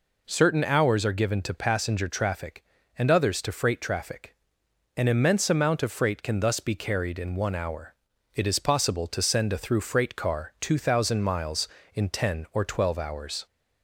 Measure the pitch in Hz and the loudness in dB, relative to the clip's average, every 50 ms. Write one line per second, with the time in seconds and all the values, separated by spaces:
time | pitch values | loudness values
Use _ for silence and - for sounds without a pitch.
0 | _ _ _ _ _ - - - 151 170 160 156 147 85 139 151 156 131 113 107 | _ _ _ _ _ -8 4 4 4 6 6 2 0 2 2 4 4 4 4 4
1 | 101 107 98 98 110 95 104 101 90 - 92 _ - 117 113 110 - - 110 92 | 2 0 2 2 0 0 0 -2 -2 -4 -8 _ 0 0 0 0 0 -2 -2 -2
2 | 98 90 - - 110 101 90 - - 80 _ - _ _ _ _ _ _ _ - | -2 -4 -2 -2 -2 -2 -2 -4 -10 -14 _ -20 _ _ _ _ _ _ _ -2
3 | 123 131 160 180 147 110 90 - - - 92 - - 120 120 - - - 101 82 | 2 4 4 4 4 2 0 -2 -6 -6 -6 0 0 0 0 -2 -4 -4 -4 -4
4 | - - - - - - _ _ _ _ _ _ _ _ _ _ _ _ _ 127 | -4 -10 -14 -14 -14 -20 _ _ _ _ _ _ _ _ _ _ _ _ _ 0
5 | 123 120 120 117 127 160 202 202 - - 170 151 151 151 165 - - 113 - - | 2 4 4 4 4 4 2 2 2 0 2 2 2 2 2 0 -2 -4 0 0
6 | 127 107 104 - - - 110 98 98 113 117 - - 120 107 - - 113 104 95 | 0 0 0 -2 -4 -2 -2 2 2 0 0 0 -2 -4 -4 -4 -2 -2 -2 0
7 | 87 87 87 90 87 90 90 92 104 101 92 87 85 85 80 78 78 - _ _ | 0 -2 -4 -6 -6 -4 -2 -2 -2 -2 -2 -4 -4 -6 -6 -8 -12 -18 _ _
8 | _ _ _ _ _ _ _ - 98 101 95 - _ - 143 139 - - 95 87 | _ _ _ _ _ _ _ -2 -2 0 -2 0 _ 2 2 2 2 0 -2 -2
9 | 85 82 - - - - - 117 110 107 98 87 - - 123 107 - - - 127 | -4 -4 -2 -2 -2 0 2 2 2 0 -2 -4 -2 0 0 0 0 0 0 0
10 | 127 - - - - 90 80 76 78 - _ _ - - 156 143 - 147 123 120 | 0 0 -6 -4 -2 -2 -2 -2 -6 -12 _ _ -2 -2 -2 0 2 2 2 2
11 | 117 - 117 107 101 98 92 85 80 76 80 - - - - - - _ _ 110 | 2 2 0 2 2 0 0 0 -2 -4 -4 -4 -6 -6 -10 -20 -20 _ _ -2
12 | 104 92 - - - 104 85 80 80 - _ 107 101 - - - 98 90 85 85 | -2 -2 -2 -2 -2 -2 -2 -4 -8 -4 _ -2 -2 -2 0 0 0 0 0 -2
13 | 80 76 76 73 73 76 - - - _ _ _ _ _ _ _ | -4 -6 -8 -10 -10 -10 -10 -10 -10 _ _ _ _ _ _ _